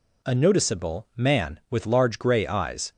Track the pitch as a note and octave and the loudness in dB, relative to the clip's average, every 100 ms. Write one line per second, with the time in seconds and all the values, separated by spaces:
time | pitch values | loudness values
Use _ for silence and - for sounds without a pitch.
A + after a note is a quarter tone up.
0 | _ _ - B2 D#3+ G#3 - F2 E2 E2 | _ _ -2 2 4 4 0 -4 -6 -8
1 | - - B2+ C#3 D2+ E2 _ A#2 G#2+ B2 | -10 -2 0 0 -2 -10 _ -6 0 2
2 | B2+ G#2+ B2 A#2+ D#2 G2+ C#2+ B1 - | 2 0 0 0 0 -4 -4 -8 -10